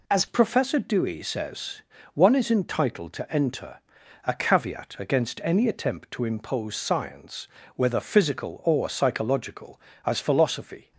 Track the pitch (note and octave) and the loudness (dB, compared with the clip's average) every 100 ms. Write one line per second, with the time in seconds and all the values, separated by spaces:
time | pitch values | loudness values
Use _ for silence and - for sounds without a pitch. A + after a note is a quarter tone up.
0 | _ G3 - - A3 B3+ C4 D4 F#3 G3+ | _ 0 2 2 4 4 2 -2 0 0
1 | A#2 D#2+ - G#2 C#2+ - - - _ - | 0 -4 -6 -6 -6 -8 -12 -14 _ -20
2 | - - F#3 C4+ - A3 - - C#3 - | -10 4 6 6 4 2 2 0 0 -2
3 | E2+ - B2 D3+ C3+ - C2+ - _ _ | -10 -8 -4 0 0 -2 -14 -16 _ _
4 | - - - - - F#3 G#2+ - - - | -20 -6 -4 -4 2 2 0 -10 -12 -12
5 | G2+ C3+ A#2+ - E3+ F#3 A#3+ - C#3 F2 | 0 0 0 -4 0 2 2 0 -4 -6
6 | - - A#2 A2 - B2+ G#2+ - - E3 | -10 -6 -4 -4 -4 -4 -4 -8 -2 -2
7 | G2+ C#2+ D2+ - - - - - B2+ A2+ | -2 -12 -16 -16 -16 -20 -18 -2 0 0
8 | - G#3+ D#3 - F2+ F2 - D3+ F2 - | 4 4 4 -2 -6 -4 0 2 0 0
9 | C3+ - A2 C3+ - - - - - - | 0 0 -2 -2 -2 -14 -18 -20 -20 -6
10 | - A#2 - C#3 D#3 - - - _ | -4 -2 2 2 2 0 -10 -16 _